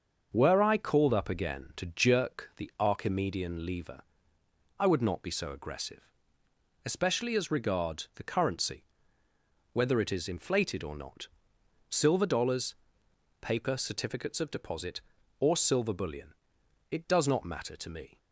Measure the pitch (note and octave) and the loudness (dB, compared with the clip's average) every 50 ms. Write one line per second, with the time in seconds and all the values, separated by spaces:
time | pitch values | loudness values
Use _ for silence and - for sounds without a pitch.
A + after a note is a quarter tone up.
0 | _ _ _ _ _ _ - G#2+ C3 E3 F#3 G3 G#3 G#3+ A3 G#3+ - - - D3 | _ _ _ _ _ _ 2 4 6 6 6 6 4 4 2 0 0 4 4 6
1 | D3+ C3+ A#2 G2+ - - F#2+ E2+ F#2+ D#2 C#2 C#2 C2+ - - - - F2 - - | 6 6 4 2 0 -2 -4 -2 -2 -4 -4 -6 -10 -14 -12 -10 -10 -10 -2 2
2 | - B2 B2 B2+ B2+ - _ - - - _ - E2 - _ - G#2 G#2 G2+ - | 4 6 6 4 2 -2 _ -14 -18 -18 _ -10 -10 -10 _ 0 2 2 2 2
3 | - G#2+ F#2+ F#2+ G2 G2 F2+ F#2+ F2+ E2+ F2 E2+ E2 F2 F#2 F2 D#2+ - - - | 0 0 0 0 0 -2 -2 -2 -4 -4 -4 -4 -4 -4 -4 -4 -6 -10 -14 -16
4 | _ _ _ _ _ _ _ _ _ _ _ _ _ _ _ - G3+ F#3+ D#3+ B2+ | _ _ _ _ _ _ _ _ _ _ _ _ _ _ _ 0 4 4 4 4
5 | A#2+ G#2 F2 - - E2+ - - E2+ D2+ C#2 C#2 - - C#2 - - - - - | 4 2 0 0 -4 -8 -6 -4 -6 -6 -8 -8 -8 -10 -8 -8 -8 -10 -10 -16
6 | _ _ _ _ _ _ _ _ _ _ _ _ _ _ _ _ _ - - - | _ _ _ _ _ _ _ _ _ _ _ _ _ _ _ _ _ -6 -2 0
7 | F3+ F#3 - - A#3+ A#3+ A3+ G#3 F3 - D#3 C#3+ A2 A2 F#2+ F2+ E2+ D#2+ D#2 - | 0 0 0 -2 -2 -2 -2 -2 0 0 -2 0 0 0 0 2 0 -2 -4 -6
8 | - - _ - - - - F#3 E3+ B2 E2+ - - - C2+ - _ _ _ _ | -12 -14 _ -14 -12 -2 0 2 2 2 0 -2 -4 -4 -4 -10 _ _ _ _
9 | _ _ _ _ _ _ _ _ _ _ _ _ _ _ _ A#2 B2+ B2+ C3+ A2+ | _ _ _ _ _ _ _ _ _ _ _ _ _ _ _ 0 2 2 2 2
10 | G#2 - G2 F2+ E2 - F2 E2+ - - F#3 G3+ G3 - - F2+ D#2+ D2 D2 D2 | 2 0 -2 -4 -2 -4 -8 -8 -4 0 0 0 0 0 -4 -6 -6 -8 -8 -10
11 | C#2 C2+ - - - - _ _ _ _ _ _ _ _ _ _ _ _ - - | -10 -12 -14 -18 -18 -18 _ _ _ _ _ _ _ _ _ _ _ _ -2 2
12 | - D3+ E3+ F#3 G3+ F3+ D3 A#2 A#2+ B2+ B2+ B2+ - - - _ _ _ _ _ | 4 4 4 4 2 2 2 2 2 2 0 0 -4 -6 -10 _ _ _ _ _
13 | _ _ _ _ _ _ _ _ - - A#2 A#2 - C3 C3 B2 - - A2 - | _ _ _ _ _ _ _ _ -4 -2 -2 0 0 -2 -2 -2 -4 -4 -4 -4
14 | - A2+ - B2 - - - - D#3+ D3+ - - - - E2+ D#2+ - F2+ - - | -4 -4 -4 -6 -6 -6 -4 -4 -4 -4 -6 -10 -6 -6 -8 -6 -6 -8 -8 -10
15 | - _ _ _ _ _ _ _ C3+ D3+ E3+ - - - C#3+ B2+ A#2 A2 G2 F2+ | -18 _ _ _ _ _ _ _ 2 4 4 4 2 2 2 2 2 0 -2 -2
16 | G2 E2 D2 C#2+ C2+ D2 - _ _ _ _ _ _ _ _ _ _ _ D#3+ E3 | -4 -4 -4 -10 -14 -16 -20 _ _ _ _ _ _ _ _ _ _ _ -8 -8
17 | - - F3+ F3 C#3+ C3+ C3+ G#2+ - F2 D#2+ D2 - - - - - - D#2+ D#2+ | -2 2 2 2 4 4 2 0 0 -4 -8 -8 -8 -12 -12 -10 -10 -10 -10 -10
18 | C#2 - - _ _ _ | -12 -14 -20 _ _ _